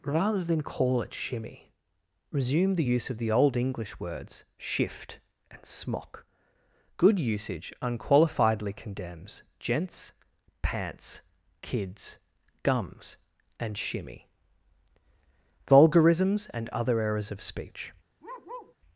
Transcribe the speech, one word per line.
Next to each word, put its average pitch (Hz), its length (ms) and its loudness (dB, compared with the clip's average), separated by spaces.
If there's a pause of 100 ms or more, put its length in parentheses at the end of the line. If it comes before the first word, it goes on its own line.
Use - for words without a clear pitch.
Rather 185 400 0
than 165 200 0
call 127 400 0
it - 100 -8
shimmy, - 580 -8 (600)
resume 147 420 2
the 170 100 2
use 123 300 0
of 110 80 -4
the 110 140 0
old 127 240 4
English 123 420 -2
words 82 460 -8 (120)
shift - 640 -6 (320)
and - 160 -16
smock. - 580 -6 (760)
Good 196 200 6
usage 104 540 -4 (100)
unqualifiedly 117 960 2
condemns 87 680 -10 (160)
gents, - 540 -4 (500)
pants, - 600 -4 (400)
kids, - 560 -6 (440)
gums, 120 540 -2 (420)
and 107 200 -6
shimmy." 73 500 -8 (1400)
"Vulgarisms 165 840 6
and 113 220 -6
Other 117 300 0
Errors 107 320 0
of 98 80 -8
Speech." - 540 -6 (1040)